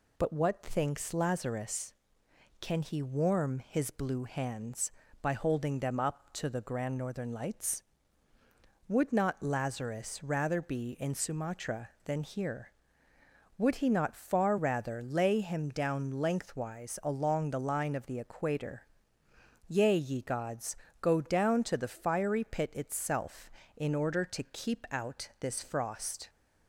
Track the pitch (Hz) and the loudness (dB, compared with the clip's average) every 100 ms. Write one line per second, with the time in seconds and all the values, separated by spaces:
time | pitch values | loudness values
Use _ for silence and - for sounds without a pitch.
0 | _ _ 151 151 170 208 - 175 147 143 | _ _ -2 2 0 0 -2 0 2 -2
1 | - 165 170 180 135 110 110 - - _ | -2 0 2 2 0 -4 -4 -6 -8 _
2 | _ _ _ _ - _ - 165 156 156 | _ _ _ _ -20 _ -2 -2 0 -4
3 | 135 135 165 190 143 131 - 160 131 - | -2 2 4 4 2 -2 -2 -2 -2 -4
4 | 135 127 127 - 127 110 113 127 - - | -2 -2 -4 -4 -4 -4 -8 -4 -6 -6
5 | _ - 143 131 160 156 147 135 127 123 | _ -4 -2 2 2 2 2 0 0 2
6 | 131 - _ - 147 120 110 123 127 131 | 0 -2 _ -4 -2 -2 -4 -2 -2 -2
7 | 127 127 120 113 147 - - - _ _ | -4 -4 -6 -4 -6 -4 -4 -6 _ _
8 | _ _ _ _ _ _ - _ - 220 | _ _ _ _ _ _ -20 _ 0 2
9 | 277 220 190 - 143 139 135 - 123 110 | 4 4 2 0 -2 0 0 -2 -6 -6
10 | - - 139 143 151 175 165 127 120 - | -8 -10 -2 0 2 0 -2 -4 -4 -4
11 | 139 139 - 156 160 180 - 113 117 _ | -4 -2 -2 -2 -4 -4 -4 -6 -8 _
12 | - 143 151 202 180 113 - _ _ _ | -4 -4 -2 -4 -4 -4 -10 _ _ _
13 | _ _ - - _ - 240 269 269 202 | _ _ -20 -20 _ 2 2 4 4 4
14 | 156 - - 185 196 208 151 123 117 117 | 2 -2 0 4 4 4 4 2 0 -6
15 | 123 156 185 220 180 170 147 151 139 139 | 0 4 6 4 2 0 0 0 0 0
16 | 139 135 156 180 - - 113 113 120 - | -2 0 2 2 -2 -6 -6 -6 -10 -4
17 | 147 139 151 156 151 131 135 147 147 139 | -2 0 2 2 2 0 0 0 0 -2
18 | - 123 117 - 156 147 - 123 - _ | -4 -6 -8 -2 0 0 -2 -10 -16 _
19 | _ _ _ - - _ - 175 214 185 | _ _ _ -20 -20 _ -2 4 6 6
20 | 135 131 - 120 117 117 - - - _ | 2 -4 -2 -2 -2 -6 -8 -10 -16 _
21 | 170 165 143 175 214 233 233 147 117 - | 2 4 4 2 4 4 2 0 -2 -2
22 | 170 170 202 214 220 - 151 - 147 - | 0 2 2 0 -2 -2 -2 -2 -6 -6
23 | - 139 - - - - - - 151 147 | 0 0 -2 -12 -20 -20 -20 -2 0 2
24 | 151 175 180 - - - - 233 - 135 | 2 0 -2 -6 -8 -6 -4 -4 -4 -4
25 | 117 - - _ 131 - - 147 113 110 | -4 -8 -14 _ -4 -4 -4 -2 -2 -4
26 | - - - _ _ _ | -8 -8 -14 _ _ _